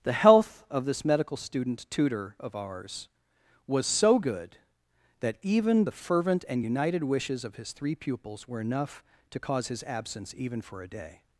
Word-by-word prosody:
The 125 - -1
health 220 - +8
of 135 -2 -2
this 140 +2 -3
medical 150 -1 +2
student 125 -4 -5
tutor 110 -9 -1
of - - -10
ours 95 -2 -9 0.6
was 135 -1 0
so 220 +4 +6
good 235 - -5 0.6
that 110 -1 -3
even 220 +2 +4
the - - -2
fervent 180 +1 0
and 125 -2 -2
united 145 +9 0
wishes 135 -2 -2
of 110 -4 -10
his 115 -2 -9
three 145 +2 -4
pupils 105 -7 -8
were 120 -2 -7
enough 135 +6 -4 0.3
to - - -8
cause 130 -3 -3
his 120 -3 -7
absence 110 -2 -8
even 120 -3 -6
for 95 -2 -14
a 90 - -13
day. - - -14
130 Hz, 175 wpm, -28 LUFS, 115-155 Hz, 0.6 s, health